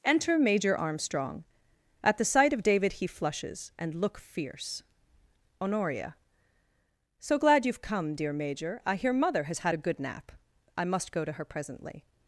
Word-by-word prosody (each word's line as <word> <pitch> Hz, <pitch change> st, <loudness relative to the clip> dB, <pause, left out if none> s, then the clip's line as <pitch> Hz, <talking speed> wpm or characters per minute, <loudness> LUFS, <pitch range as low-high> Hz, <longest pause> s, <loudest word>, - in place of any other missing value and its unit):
Enter 325 Hz, +4 st, +4 dB
Major 205 Hz, -7 st, +5 dB
Armstrong. 155 Hz, -3 st, -3 dB, 0.6 s
At 215 Hz, 0 st, +5 dB
the 230 Hz, -, +1 dB
sight 280 Hz, +5 st, +7 dB
of 220 Hz, -, -2 dB
David 200 Hz, -1 st, +4 dB
he 185 Hz, -, -4 dB
flushes 150 Hz, -3 st, -6 dB
and 165 Hz, -1 st, -5 dB
look 195 Hz, +5 st, -2 dB
fierce. -, -, -7 dB, 0.8 s
Honoria: 205 Hz, +2 st, -2 dB, 1.0 s
"So 295 Hz, -, +1 dB
glad 295 Hz, -2 st, +7 dB
you've 245 Hz, -3 st, -1 dB
come, 180 Hz, -8 st, -3 dB
dear 150 Hz, -1 st, -3 dB
Major. 150 Hz, -, -5 dB
I 190 Hz, -, +2 dB
hear 250 Hz, +5 st, +1 dB
mother 315 Hz, -, +2 dB
has 165 Hz, +3 st, -5 dB
had 170 Hz, -2 st, +1 dB
a -, -, 0 dB
good 160 Hz, 0 st, -3 dB
nap. 135 Hz, -1 st, -8 dB, 0.4 s
I -, -, 0 dB
must 185 Hz, -1 st, -2 dB
go 165 Hz, -3 st, -2 dB
to 155 Hz, -, -5 dB
her 155 Hz, -, -8 dB
presently. 150 Hz, -1 st, -10 dB
190 Hz, 165 wpm, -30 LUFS, 155-240 Hz, 1.0 s, sight